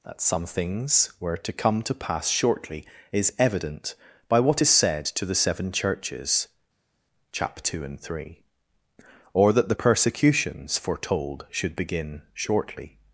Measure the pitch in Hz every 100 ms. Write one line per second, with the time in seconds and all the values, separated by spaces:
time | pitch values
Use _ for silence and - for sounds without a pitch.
0 | 82 82 - 85 85 - 87 101 139 -
1 | - _ 87 85 - - 117 110 - -
2 | - 82 - - 123 - - 78 - -
3 | _ 101 101 - 127 95 78 76 - -
4 | - _ _ 117 131 151 147 - 95 76
5 | 76 - 92 92 - 85 92 - 98 85
6 | - 64 67 - - _ _ _ _ _
7 | _ _ _ - - - - 87 69 73
8 | - 82 73 80 _ _ _ _ _ -
9 | - - _ 92 101 110 - 107 123 110
10 | 117 - 147 143 - 69 73 - - 80
11 | - 87 71 69 - - 87 80 87 85
12 | 76 76 _ - - 107 - - - _
13 | _